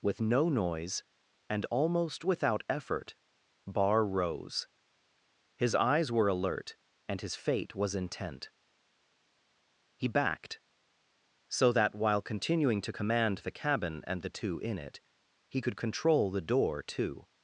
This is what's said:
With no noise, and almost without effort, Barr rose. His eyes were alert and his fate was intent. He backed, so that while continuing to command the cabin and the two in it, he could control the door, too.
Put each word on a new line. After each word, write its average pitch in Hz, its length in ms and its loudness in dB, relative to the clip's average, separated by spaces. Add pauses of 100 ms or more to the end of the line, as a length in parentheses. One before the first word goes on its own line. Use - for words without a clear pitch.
With 101 180 0
no 120 300 4
noise, 90 540 -2 (460)
and 104 220 0
almost 165 540 0
without 147 440 2
effort, 123 460 -4 (520)
Barr 101 380 4
rose. 90 640 -2 (880)
His 117 180 2
eyes 123 380 2
were 110 160 4
alert 92 480 0 (320)
and 98 120 -4
his 95 140 -6
fate - 400 -2
was 101 200 0
intent. 90 560 -6 (1500)
He 127 100 -2
backed, 117 540 -2 (880)
so 123 240 4
that 107 220 2
while 107 260 2
continuing 117 640 0
to 104 100 -6
command 110 480 0
the - 120 -8
cabin 90 540 -4
and 92 160 -4
the 92 80 -6
two 90 300 -4
in 110 180 -4
it, 71 220 -10 (500)
he 131 120 -4
could 120 180 -2
control 120 540 2
the 95 100 0
door, 82 420 0
too. - 440 -4 (160)